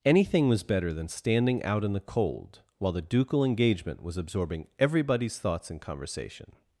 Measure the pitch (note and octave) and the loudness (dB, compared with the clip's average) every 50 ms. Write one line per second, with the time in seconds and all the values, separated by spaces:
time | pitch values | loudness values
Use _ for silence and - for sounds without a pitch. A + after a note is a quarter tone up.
0 | _ C#3 D#3 F#3+ G3 - - E3+ D3 C3 A#2 G2+ - - G#2 F#2 F2 E2+ D#2+ D#2+ | _ 6 6 6 6 4 2 4 4 4 4 2 2 0 0 0 0 -2 -4 -4
1 | D#2+ E2 - - - A2+ A2 A#2 A#2+ B2+ B2+ A2+ - F#2+ G#2 G#2+ G#2 G#2 G2+ G2 | -6 -8 -10 -6 -2 0 2 2 2 2 0 0 -2 -2 -2 0 0 -2 -4 -4
2 | - - - A#2 G#2+ D#2+ B1 G1+ G1+ - - - _ _ _ _ G2 F#2+ E2 F2+ | -6 -4 -2 0 0 0 -2 -6 -12 -16 -20 -20 _ _ _ _ -2 -2 -2 -2
3 | D#2+ - - A#2+ C3+ - - C#3+ C3+ C3 A#2 G2+ A#2+ A#2 G#2 E2+ - E2+ D2 - | -4 0 0 0 2 2 2 2 2 2 2 2 4 2 2 2 -4 -10 -10 -8
4 | - F2 E2 F2+ E2 D#2 - G2 F2+ D#2 E2 D#2+ D#2 _ _ - C3+ D3 D#3 E3 | -8 -8 -6 -6 -8 -4 -4 -4 -2 -2 -4 -8 -8 _ _ 0 0 2 2 0
5 | D3 C#3 B2+ A#2 A#2+ A2 - - - G2+ E2+ E2+ - - E2+ D#2 - - D#2 C#2 | 2 2 0 0 0 -4 -6 -4 -4 -4 -4 -4 -6 -10 -14 -12 -10 -10 -8 -8
6 | C#2 - - - A1+ G1+ - - - - - _ _ _ _ _ | -8 -10 -8 -10 -10 -10 -12 -16 -20 -20 -20 _ _ _ _ _